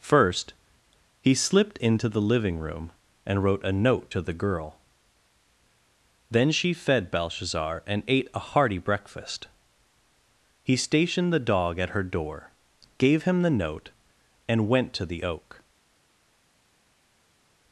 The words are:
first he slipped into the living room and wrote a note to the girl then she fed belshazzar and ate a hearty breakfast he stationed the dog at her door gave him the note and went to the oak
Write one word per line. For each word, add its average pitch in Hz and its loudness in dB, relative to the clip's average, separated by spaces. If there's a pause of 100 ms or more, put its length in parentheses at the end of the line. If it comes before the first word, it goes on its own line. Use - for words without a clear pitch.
first 107 2 (680)
he 131 4
slipped 202 2
into 113 2
the 107 0
living 104 2
room 80 -8 (340)
and 98 0
wrote 98 2
a 98 -2
note 101 2
to 95 -4
the 82 -6
girl 85 -6 (1500)
then 123 2
she 175 -2
fed 120 0
belshazzar 85 -4
and 101 -4
ate 135 0
a - -6
hearty 117 0
breakfast - -6 (1120)
he 131 2
stationed 175 0
the 160 0
dog 92 0
at 90 -2
her 98 -2
door 78 -6 (460)
gave 151 4
him 180 2
the 175 2
note 82 -2 (560)
and 113 2
went 127 0
to 98 -6
the 85 -8
oak - -8 (2000)